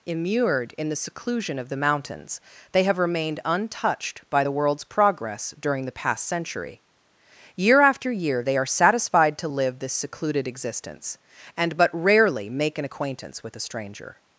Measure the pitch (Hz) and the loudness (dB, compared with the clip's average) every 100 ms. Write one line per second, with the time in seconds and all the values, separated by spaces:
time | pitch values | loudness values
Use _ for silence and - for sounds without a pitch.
0 | - 165 170 226 233 135 120 - 156 151 | -4 -4 0 2 2 0 -2 -6 -4 -4
1 | - - - 240 196 135 127 135 147 147 | -6 -8 -4 -4 -4 -6 -6 0 0 0
2 | 139 80 71 - - - - 185 190 185 | -4 -14 -12 -16 -16 -20 0 2 4 2
3 | 175 170 156 147 - 175 220 - 208 139 | 2 0 -2 -4 -2 -2 -2 -2 -2 0
4 | - - _ 139 139 139 147 147 - - | -8 -12 _ 0 2 2 0 0 -4 4
5 | 208 190 113 104 - - 147 139 131 - | 4 4 -8 -8 -12 -6 -2 -2 -4 -4
6 | 135 113 - 175 165 104 76 - _ _ | -2 -2 -4 -6 -4 -8 -10 -12 _ _
7 | _ _ _ _ - - 190 277 277 262 | _ _ _ _ -18 -2 4 8 6 4
8 | 254 220 160 123 123 135 131 - 180 233 | -4 -2 0 0 2 0 0 4 4 4
9 | - 175 156 151 160 139 131 131 131 - | 2 4 4 2 -6 -2 -2 -2 -8 -6
10 | 143 - 156 147 127 127 120 - - 73 | -8 -6 -2 -2 -4 -6 -8 -8 -12 -12
11 | - - _ - - - 170 156 175 170 | -14 -14 _ -20 -14 -4 -2 2 2 4
12 | 175 214 214 123 104 131 151 151 139 - | 4 6 4 2 -6 -2 -2 -2 -8 -6
13 | 143 127 73 - 113 110 - 117 104 101 | -6 -6 -12 -14 -14 -12 -10 -8 -10 -14
14 | - - _ | -16 -18 _